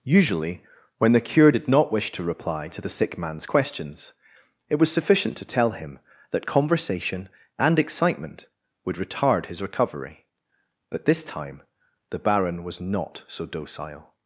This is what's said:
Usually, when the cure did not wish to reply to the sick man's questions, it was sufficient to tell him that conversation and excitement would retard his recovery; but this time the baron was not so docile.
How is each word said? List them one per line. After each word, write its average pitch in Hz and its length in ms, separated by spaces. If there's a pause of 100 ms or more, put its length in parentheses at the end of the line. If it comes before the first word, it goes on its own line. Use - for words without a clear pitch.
Usually, 104 580 (360)
when 117 140
the 120 100
cure 151 300
did 135 180
not 135 240
wish 107 220
to 92 100
reply 82 460
to - 120
the - 80
sick - 300
man's 80 280
questions, - 680 (560)
it 151 80
was 156 140
sufficient - 460
to - 80
tell 117 260
him 71 280 (320)
that - 160
conversation 117 840 (300)
and 156 200
excitement - 680 (380)
would 87 120
retard 92 500
his 87 160
recovery; 80 640 (640)
but - 140
this - 180
time 71 400 (480)
the - 80
baron 92 440
was 87 160
not 92 480
so - 200
docile. 78 680 (140)